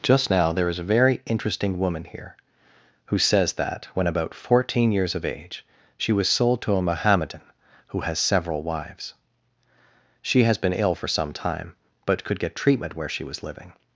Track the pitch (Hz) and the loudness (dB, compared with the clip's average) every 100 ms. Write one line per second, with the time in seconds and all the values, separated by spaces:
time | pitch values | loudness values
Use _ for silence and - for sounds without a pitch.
0 | - 131 - 95 82 85 87 87 87 113 | 4 2 4 2 4 2 0 -2 0 4
1 | 131 127 - 117 110 - 101 90 92 82 | 4 2 -2 -2 -2 -2 -2 0 0 -2
2 | - - - - _ _ _ _ _ _ | -8 -14 -14 -18 _ _ _ _ _ _
3 | - 101 - 101 87 - 73 - - - | -4 0 4 4 2 -2 -4 -4 -6 -2
4 | 87 82 80 - - 123 127 131 117 101 | 0 0 -4 -8 2 2 4 2 2 2
5 | 92 87 78 69 87 - _ _ _ _ | 0 -2 -4 -6 -12 -16 _ _ _ _
6 | - 101 95 - 123 123 - 98 90 85 | 0 2 2 2 2 2 0 0 2 0
7 | 107 95 78 - - _ _ - _ 95 | 4 2 2 -8 -20 _ _ -20 _ -6
8 | 82 80 - 95 85 78 80 80 73 - | -4 -4 0 0 0 -4 -4 -6 -8 -14
9 | - - _ _ _ _ _ _ _ _ | -16 -16 _ _ _ _ _ _ _ _
10 | _ _ - 127 117 107 92 95 101 85 | _ _ 0 4 4 2 0 2 0 0
11 | 87 - 76 73 90 80 82 - _ _ | -2 -4 -4 -4 -4 -4 -10 -18 _ _
12 | - 92 - 98 82 - - 131 80 82 | -2 -2 -2 -4 -4 0 2 2 -2 -6
13 | 76 - 69 69 80 76 90 - _ | -8 -6 -8 -8 -10 -10 -16 -20 _